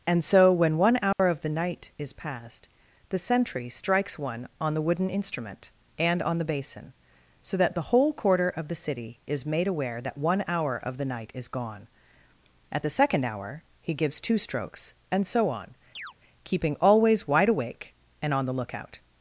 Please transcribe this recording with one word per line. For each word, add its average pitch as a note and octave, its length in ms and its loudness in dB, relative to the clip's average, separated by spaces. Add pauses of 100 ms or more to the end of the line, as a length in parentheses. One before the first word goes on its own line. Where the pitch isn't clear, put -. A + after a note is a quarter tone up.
And F3 160 4
so F#3 280 8
when E3 260 4
one A3 240 4
hour G3 260 2
of E3+ 140 0
the D#3 80 -4
night E3 480 -4
is D3 160 -6
past, A#2+ 560 -12 (400)
the F#3 100 -2
sentry A#3 500 0
strikes - 480 -2
one B2 300 -6 (120)
on D#3 140 0
the D#3 80 0
wooden E3+ 280 0
instrument A#2 640 -6 (280)
and E3+ 240 0
on E3+ 140 0
the E3 80 0
basin, C#3+ 480 -6 (480)
so - 160 -2
that F3 180 4
the D#3+ 140 -4
whole C#4 240 4
quarter F3+ 360 2
of D#3+ 180 -6
the E3 80 -4
city A#2+ 520 -6
is C#3 180 -4
made D#3+ 220 0
aware C3 340 -2
that B2+ 160 -8
one E3+ 300 0
hour D#3 340 -2
of B2+ 160 -6
the C#3 80 -4
night A#2+ 280 -6
is B2 140 -8
gone. A2 400 -6 (840)
At C#3 120 -4
the D#3 80 0
second F#3 360 2
hour, G#2+ 380 -8 (180)
he F3+ 120 -4
gives C#3+ 280 -2
two A3+ 160 0
strokes, - 560 -4 (180)
and F#3+ 140 0
so A3 240 2
on, A2 220 -8 (720)
keeping D#3+ 360 0
always A3 460 6
wide D#3+ 220 4
awake C3+ 460 -4 (280)
and D3+ 100 0
on C3+ 140 2
the B2+ 60 -2
lookout. B2 480 -8 (200)